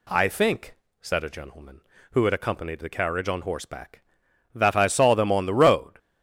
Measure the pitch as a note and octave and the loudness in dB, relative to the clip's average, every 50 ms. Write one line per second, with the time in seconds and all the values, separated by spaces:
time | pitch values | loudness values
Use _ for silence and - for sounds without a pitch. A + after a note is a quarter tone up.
0 | _ - - F2 F#2+ G2 - - G3+ A3+ E3 - - - - _ _ _ _ _ | _ -2 0 0 0 0 0 0 0 0 0 -4 -10 -20 -20 _ _ _ _ _
1 | - - - E2 D#2 D2+ - - C#2+ C#2 - D#2 D2 C2+ C2+ - _ _ _ _ | -8 -4 -4 -4 -4 -6 -12 -14 -16 -16 -18 -20 -20 -20 -20 -20 _ _ _ _
2 | _ _ - C3 A2+ G#2 F#2+ - - A#2 F#2+ - F#2 E2 D#2+ D#2 E2 D#2+ - - | _ _ 0 0 2 2 0 -2 -4 -4 -6 -4 -6 -10 -10 -10 -10 -10 -6 -4
3 | F#2+ E2 E2+ F2+ F#2 G2 F#2 F2+ E2+ G2 E2+ D2 - _ C#2+ C2 C2 _ - _ | -4 -2 -2 -4 -4 -4 -4 -4 -4 -6 -8 -8 -8 _ -16 -16 -16 _ -20 _
4 | _ _ _ _ _ _ _ _ _ _ _ A#2 G#2+ G#2 - G#2 G2+ F#2+ - - | _ _ _ _ _ _ _ _ _ _ _ 0 0 2 4 4 2 2 4 4
5 | C3+ B2 A#2 G#2+ G#2+ G2+ G2 G2 F#2 F#2 G2 B2 D#3 D3 G#2 D2 - - _ _ | 4 4 4 4 2 2 0 0 0 -2 2 4 4 4 4 2 -2 -12 _ _
6 | _ _ _ _ | _ _ _ _